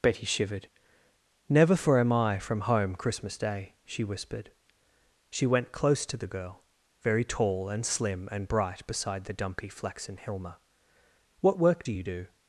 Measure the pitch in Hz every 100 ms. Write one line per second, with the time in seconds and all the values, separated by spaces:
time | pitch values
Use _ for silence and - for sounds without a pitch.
0 | 123 107 110 - 101 101 - _ _ _
1 | _ _ _ _ _ 143 165 185 156 131
2 | 120 117 110 98 - 107 98 113 98 92
3 | 120 - 101 - 107 101 95 _ - -
4 | 104 98 - 110 - _ _ _ _ _
5 | _ _ _ - 131 123 120 - 147 143
6 | - 120 98 92 90 92 _ _ _ _
7 | 120 110 117 - 107 92 95 104 117 -
8 | 110 92 95 104 95 113 92 92 - 110
9 | - 98 95 98 98 92 101 - 98 -
10 | - 95 - 95 90 82 _ _ _ _
11 | _ _ _ _ 190 190 170 175 - 98
12 | 92 87 90 _